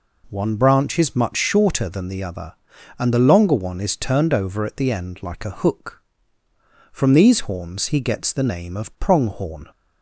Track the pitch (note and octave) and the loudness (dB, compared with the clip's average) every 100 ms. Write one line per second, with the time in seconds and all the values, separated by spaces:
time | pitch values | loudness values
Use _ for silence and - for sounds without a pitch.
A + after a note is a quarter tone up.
0 | _ _ - G2 G#2+ G#2+ C3 C3+ C#3 - | _ _ -12 -6 -4 2 4 4 2 -2
1 | D#3+ C3+ A#2 - - G3+ G#3 - F#2 F#2+ | 0 0 -2 -2 0 2 2 0 -6 -6
2 | F#2 F#2+ F#2 E2+ E2 _ _ - - - | -6 -6 -8 -10 -14 _ _ -20 -20 -4
3 | B2 A#2+ B2+ F#3+ G3+ B2+ F2+ F2+ G2+ - | 0 4 6 6 6 2 -2 -6 -6 -6
4 | - C3 D#3+ B2+ F#2+ G#2 G#2+ - C3+ G2+ | -2 0 2 0 -2 -4 -6 -2 -4 -2
5 | F2+ F2 F2+ F2 G#2 - F3 - - - | -6 -10 -10 -8 -10 -2 -2 -2 -16 -20
6 | _ _ _ _ _ _ _ _ _ - | _ _ _ _ _ _ _ _ _ -2
7 | C3+ C#3 A3 A#3 - F#2 E2+ F#2 - D3 | 4 8 6 4 -2 -8 -8 -8 -4 -2
8 | B2 G#2+ - - C3 F2 F2 F#2+ A2 _ | -2 -4 -4 -2 -4 -4 -8 -8 -10 _
9 | - E3+ A#2 - F#2 D#2 - _ _ _ | 2 2 2 -4 -10 -10 -16 _ _ _